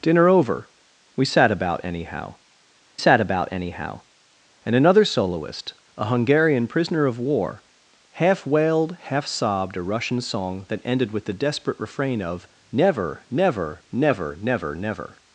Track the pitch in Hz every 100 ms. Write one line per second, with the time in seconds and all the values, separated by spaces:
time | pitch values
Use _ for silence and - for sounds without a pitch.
0 | 160 170 175 185 120 73 - _ _ _
1 | _ - 139 - 120 92 90 82 90 85
2 | 82 73 - - _ _ _ _ _ -
3 | 175 123 95 95 - 92 90 85 76 -
4 | _ _ _ _ _ _ 110 120 160 196
5 | 202 - 95 85 71 - - - _ -
6 | 107 120 117 147 160 131 117 165 165 165
7 | 139 117 123 135 87 - _ _ _ _
8 | _ - 170 190 135 151 156 160 160 180
9 | - 135 - - 117 98 95 95 90 110
10 | - 123 123 107 92 92 95 107 120 127
11 | 117 107 - 95 139 147 - - 107 -
12 | 139 117 87 90 - _ _ 113 190 139
13 | 82 67 _ 131 190 107 78 78 _ 113
14 | 151 107 76 76 107 120 80 78 104 95
15 | - - _